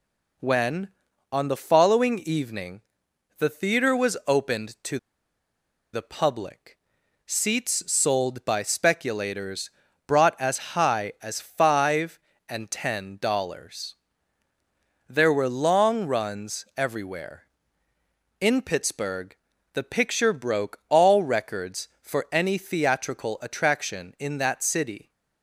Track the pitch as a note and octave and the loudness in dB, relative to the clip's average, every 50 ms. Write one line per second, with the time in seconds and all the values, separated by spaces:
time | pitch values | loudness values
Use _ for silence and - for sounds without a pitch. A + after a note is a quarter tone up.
0 | _ _ _ _ _ _ _ _ - B2+ C3 B2 A#2 B2 D3+ F3+ G3 G3 _ _ | _ _ _ _ _ _ _ _ -2 0 2 2 2 0 -2 -4 -8 -10 _ _
1 | _ _ _ _ _ _ - C#3 C#3+ C#3 C3+ - - - E3 D#3+ E3+ F#3+ A3 A#3 | _ _ _ _ _ _ -4 -2 0 0 -2 -4 2 6 8 8 8 8 6 4
2 | B3 B3 A#3+ G3 - D#3+ D#3+ D#3 C3+ A#2 A2 G#2 F2+ F2+ F#2 G#2+ _ _ _ _ | 4 2 0 -2 -4 -2 -2 -2 -2 -4 -6 -8 -8 -10 -12 -16 _ _ _ _
3 | _ _ _ _ _ _ _ - D3+ D3 - - - G3 A3 A#3+ B3 C4+ C4 B3 | _ _ _ _ _ _ _ -2 -2 -2 -2 -2 -2 0 2 4 4 4 4 4
4 | B3+ - - - - - C#3 C#3+ C#3 - A#2+ G#2+ A2 G#2+ - _ - - C#3+ B2 | 2 0 0 -2 0 2 2 2 2 0 -4 -4 -4 -10 -16 _ -10 -8 -8 -8
5 | _ _ _ _ _ _ _ _ _ _ _ _ _ _ _ _ _ _ - A#2 | _ _ _ _ _ _ _ _ _ _ _ _ _ _ _ _ _ _ -10 -10
6 | - _ - - E3 D3 B2 A#2 G2 - - _ _ - _ _ _ _ _ _ | -10 _ -4 0 0 0 0 -2 -12 -12 -14 _ _ -20 _ _ _ _ _ _
7 | _ _ _ _ _ - - - - G#3+ A3 B3 A#3+ - - - - - - - | _ _ _ _ _ -6 -4 -2 0 0 0 -2 -2 -2 -4 -4 -4 -2 -2 0
8 | - D3 C3+ C3 B2+ B2+ B2+ A#2+ _ - A2 G#2 G2+ - - - - E3 E3 - | 2 2 2 2 0 -2 -4 -6 _ -2 -2 -2 -2 -4 -4 2 2 2 2 2
9 | - B2+ A2 G#2 G2+ G2+ G2 G2+ G2 F#2+ F#2+ - - - _ _ _ _ _ _ | -4 -6 -4 -4 -4 -4 -6 -6 -8 -8 -8 -10 -10 -12 _ _ _ _ _ _
10 | _ - D3 D3 D#3+ E3+ - - C3 C3 - - - - - F3 E3 C#3 A#2+ G#2+ | _ 2 4 6 6 4 2 0 -4 -4 -4 -4 -10 -6 -2 0 2 2 0 0
11 | G#2 G#2 - _ - A2 A2 - - - _ - D#3+ D#3 D3 C#3+ C#3+ D3 D3+ D#3 | -4 -6 -10 _ -12 -10 -10 -10 -12 -12 _ 2 4 4 6 4 2 2 0 -2
12 | E3 E3+ - _ _ _ _ _ _ - A#2+ A2+ A2 - - - - C3+ A2+ G2+ | -2 -6 -10 _ _ _ _ _ _ -10 -10 -10 -8 -8 -10 -6 -4 -4 -4 -4
13 | F#2+ G2 G2+ G2 - A2 G#2 G2+ F#2+ F2+ F2 - F2 F2 - - - - - _ | -6 -10 -10 -6 -2 -2 0 0 -2 -4 -8 -14 -16 -16 -14 -14 -14 -14 -16 _
14 | _ _ _ _ _ _ _ _ _ _ _ _ _ _ _ _ _ _ _ _ | _ _ _ _ _ _ _ _ _ _ _ _ _ _ _ _ _ _ _ _
15 | _ _ B2+ D3 D#3+ D#3+ D3 C#3 C3+ B2+ B2 B2+ D3 E3 F3+ G3 G#3+ A3 A#3 A3+ | _ _ 0 2 4 4 4 4 2 0 -2 0 2 4 4 6 4 4 2 0
16 | G3+ C#3+ B2+ A2+ G#2+ G#2 G2+ G#2 G#2 G#2+ - - - _ _ - C#3 B2+ A2+ A2+ | -2 -2 -2 -2 -2 -4 -6 -8 -10 -10 -12 -12 -12 _ _ -4 -4 -4 -4 -8
17 | G2 F#2 F#2+ E2+ D2+ G1+ - - _ _ _ _ _ _ _ _ _ _ _ _ | -8 -8 -10 -10 -12 -14 -16 -20 _ _ _ _ _ _ _ _ _ _ _ _
18 | _ _ _ _ _ _ _ _ F#3+ G#3+ B3+ C4 - - E3 C3+ - - - - | _ _ _ _ _ _ _ _ 2 2 2 2 0 -2 -2 -2 -2 -4 -4 -4
19 | G#2+ F#2+ F#2+ F#2 F#2 G2 - _ _ _ _ _ _ _ _ C#3 C3 _ - A3+ | -6 -4 -4 -6 -10 -12 -18 _ _ _ _ _ _ _ _ -8 -8 _ -2 -2
20 | A#3+ - - - A#3+ A3+ F#3+ C3 A#2+ B2 A2 G#2 G#2 G2 - _ _ _ D3 D#3+ | 0 0 0 0 0 0 0 -2 -4 -2 -2 -2 -2 -4 -8 _ _ _ 4 6
21 | F3 F#3+ G3+ G#3 F#3 C3+ A#2+ G#2+ - - A#2 G2 F2+ F#2 F#2+ - - _ _ _ | 8 8 6 4 4 2 0 -2 -2 -4 -8 -8 -8 -8 -8 -12 -14 _ _ _
22 | _ - - C#3+ - _ - D#3+ F3 F#3+ G3 F#3 - - F#3 E3 D3 C3+ C3 - | _ -4 -4 -4 -4 _ 0 0 0 0 -2 -4 -4 -6 -2 0 2 2 0 0
23 | - - B2+ - - A2+ A2 - - A#2 - - E3 D3+ D3 - - - G#2+ F#2 | -2 -8 -8 -6 -6 -6 -6 -6 -10 -12 -6 0 0 0 0 0 -4 -10 -10 -10
24 | F2+ F2+ - _ C#3+ C#3+ D3 C#3 C3+ B2+ B2 _ - - - E3+ D3+ A#2+ G2+ A2 | -12 -14 -14 _ -8 -8 -4 -2 -2 -2 -2 _ -4 -2 -2 -2 -4 -4 -8 -14
25 | - _ _ _ _ _ _ _ | -16 _ _ _ _ _ _ _